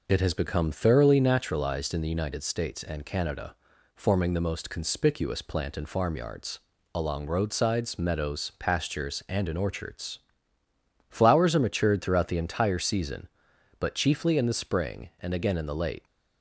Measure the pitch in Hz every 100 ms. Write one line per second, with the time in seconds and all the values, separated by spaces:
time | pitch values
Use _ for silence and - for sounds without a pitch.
0 | - 98 92 82 82 95 80 76 110 131
1 | 143 139 127 127 - 78 69 69 - 87
2 | 80 82 76 71 - - 80 - - 76
3 | - 92 82 69 - - _ _ _ _
4 | - 95 90 85 85 80 - 82 80 -
5 | 151 - 67 58 - 82 71 71 76 95
6 | 90 76 57 50 - - _ _ _ -
7 | 78 71 73 87 107 - 117 117 117 -
8 | 87 78 73 73 - _ - 87 - 82
9 | 71 - - 98 87 80 98 - - -
10 | - - _ _ _ _ _ _ _ _
11 | _ - 113 147 175 156 110 - 107 101
12 | - 90 82 87 82 - 110 87 - 101
13 | 73 52 - _ _ _ _ _ 78 -
14 | 135 - 170 156 120 117 - 95 71 50
15 | - _ 90 90 101 87 76 76 82 -
16 | _ _ _ _